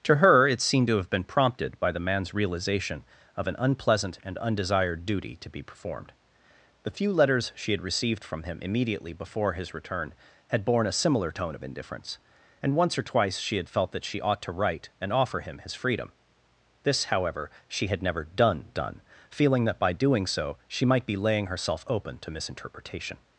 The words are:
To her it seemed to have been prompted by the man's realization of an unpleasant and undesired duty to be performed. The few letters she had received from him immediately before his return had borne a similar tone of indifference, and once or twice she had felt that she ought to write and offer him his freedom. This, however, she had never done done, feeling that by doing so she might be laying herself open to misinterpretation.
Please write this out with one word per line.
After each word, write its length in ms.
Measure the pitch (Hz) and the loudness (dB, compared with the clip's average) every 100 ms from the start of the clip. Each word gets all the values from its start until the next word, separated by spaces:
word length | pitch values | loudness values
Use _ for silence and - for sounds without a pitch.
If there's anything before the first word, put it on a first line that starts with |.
To 120 | - | 4
her 320 | 147 190 135 139 | 6 8 8 6
it 140 | 120 | 2
seemed 260 | - 135 120 | 2 4 4
to 120 | 107 | 2
have 120 | 90 | 2
been 160 | 98 90 | -2 0
prompted 520 | - 131 - 71 - | 2 2 2 -6 -2
by 120 | 90 | -2
the 80 | 85 | 0
man's 340 | 90 98 90 | 0 -2 -2
realization 720 | 104 101 85 98 101 - 76 - - - - | -2 -2 -2 -2 -2 -2 -8 -10 -20 -12 -6
of 120 | 95 | -6
an 100 | - | 0
unpleasant 580 | 131 135 - 107 98 - | 0 2 2 2 0 -8
and 140 | 98 87 | -10 -4
undesired 680 | 117 101 90 95 92 85 90 | -2 -2 2 2 2 -2 -2
duty 300 | 98 57 - | -4 -4 -12
to 120 | - | -12
be 120 | 71 | -12
performed. 520 | 69 - - 64 - _ _ _ _ _ _ _ | -14 -12 -10 -10 -12 _ _ _ _ _ _ _
The 80 | 107 | -10
few 200 | - 202 | -4 0
letters 400 | 175 139 127 - - | 6 6 6 0 -6
she 160 | - | -2
had 100 | 98 | -2
received 420 | 90 - 120 110 | 0 -2 0 -2
from 200 | - 82 | -4 -8
him 160 | 78 85 | -6 -6
immediately 500 | 92 113 117 101 85 | -2 0 0 -2 -6
before 420 | 80 80 110 104 | -10 -8 -2 -2
his 200 | 90 85 | -2 -8
return 400 | 80 - 92 78 - - _ _ | -10 -8 -6 -6 -10 -20 _ _
had 160 | 120 101 | 0 2
borne 220 | 120 107 | 2 2
a 60 | |
similar 380 | - 170 127 85 | 2 2 2 0
tone 220 | - 87 | -2 -6
of 100 | 73 | -6
indifference, 540 | 67 67 - - - - _ _ _ _ | -10 -10 -12 -12 -12 -18 _ _ _ _
and 160 | 139 143 | 0 2
once 200 | 175 - | 2 0
or 60 | |
twice 360 | - 123 98 - | 0 2 2 -2
she 180 | - 101 | -4 -4
had 120 | 85 | -2
felt 220 | 107 92 | -2 -2
that 140 | 92 - | -4 -8
she 160 | 104 | -4
ought 200 | 87 101 | -2 -2
to 100 | - | -4
write 360 | 87 101 80 - _ | -2 -2 -2 -10 _
and 100 | 98 | -2
offer 300 | 120 127 87 | 0 0 -2
him 180 | - 69 | -8 -12
his 140 | - | -14
freedom. 380 | - 127 110 60 _ _ _ _ _ _ _ | -6 -2 -2 -6 _ _ _ _ _ _ _
This, 220 | 143 135 - | -2 -2 0
however, 460 | 101 90 76 76 - _ | 0 0 -4 -10 -14 _
she 200 | - 95 | -4 -2
had 140 | 92 | 0
never 220 | 92 82 | 0 -2
done 460 | 78 95 117 80 - | -6 4 4 4 -4
done, 280 | - 58 - _ - - | -6 -6 -8 _ -20 -20
feeling 360 | - 147 131 113 | 2 4 4 2
that 140 | - | 2
by 120 | 95 | 0
doing 340 | 87 139 120 95 | 2 2 2 0
so 300 | - 73 71 _ | -2 -4 -6 _
she 200 | - 127 | 0 2
might 200 | 131 - | 2 0
be 120 | 98 | 0
laying 300 | 107 107 95 | 2 0 -2
herself 360 | 90 - 80 - | -4 -4 -4 -2
open 300 | 110 73 64 | -4 -4 -12
to 120 | - | -10
misinterpretation. 880 | 80 - 69 - - - 85 - - _ | -8 -10 -10 -14 -14 -12 -10 -10 -14 _